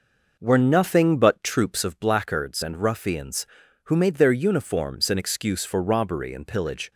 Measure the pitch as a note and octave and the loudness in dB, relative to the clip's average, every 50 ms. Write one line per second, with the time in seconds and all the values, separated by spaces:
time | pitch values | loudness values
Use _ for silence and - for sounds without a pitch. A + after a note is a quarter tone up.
0 | _ _ _ _ _ _ _ _ G#2+ A2+ B2+ B2+ B2+ C3 D3+ F3+ F#3 - - E3+ | _ _ _ _ _ _ _ _ 0 2 4 4 6 6 4 4 2 4 2 2
1 | E3 E3 D#3+ C3 A#2 G#2+ - _ - - - B2+ G#2 F#2 - - - F#2 E2 _ | 4 4 4 6 6 4 4 _ -6 -4 0 0 0 0 -2 -4 -4 -6 -6 _
2 | G2+ A2 G#2+ G#2+ G2+ - F#2 D#2 C#2+ C2+ - - D#2+ D#2+ E2 E2+ G2 A2 A2+ - | 0 0 0 0 0 -2 -4 -4 -4 -6 -8 -8 -6 -6 -4 -2 -2 -2 -2 -2
3 | - G2+ E2+ D2+ C#2 C2+ - - - _ _ - _ _ _ _ _ - D#3 E3 | -4 -4 -4 -4 -8 -8 -10 -10 -10 _ _ -20 _ _ _ _ _ -2 0 2
4 | F3+ G3 D#3 C#3 D3+ C3 B2 B2 D#3 G#3 G#3 D3+ - - G#2 E2+ D2+ C#2 C2 - | 2 0 4 4 4 4 4 2 0 0 0 0 -2 -2 -4 -4 -4 -4 -4 -4
5 | - - G2+ F#2+ - - - - - A2 F#2+ - - - - F#2+ F2+ F#2 A2 A2+ | -2 -2 -2 -2 -2 -6 -8 -4 -2 -4 -2 -2 -6 -4 -4 -2 0 0 0 0
6 | A2 F2+ F2+ C#2+ B1+ B1+ C2 C2+ D2 - - G#2 E2+ D2 C2 - - - _ | 0 -2 -4 -6 -6 -8 -10 -12 -12 -6 -6 -4 -4 -4 -6 -8 -12 -14 _